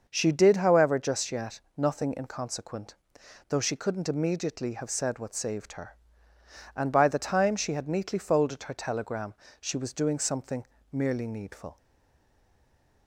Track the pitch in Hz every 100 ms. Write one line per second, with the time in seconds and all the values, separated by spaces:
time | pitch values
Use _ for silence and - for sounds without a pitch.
0 | _ - 165 151 190 202 185 170 151 139
1 | 139 127 - 123 113 - _ - 147 143
2 | 143 - 131 - 123 - - 113 104 -
3 | _ - - - _ 143 - 135 - 185
4 | 165 147 165 175 170 - 123 113 113 -
5 | 131 117 113 - 120 107 - - 85 _
6 | _ _ _ _ _ - - - 139 139
7 | 147 147 - 190 202 208 - 147 139 180
8 | 190 196 - 151 147 139 - 135 - 117
9 | 110 113 104 - - - - 135 127 -
10 | 151 147 - 135 - 127 - _ _ 139
11 | 135 123 117 110 98 - 87 - _ _
12 | _ _ _ _ _ _ _ _ _ _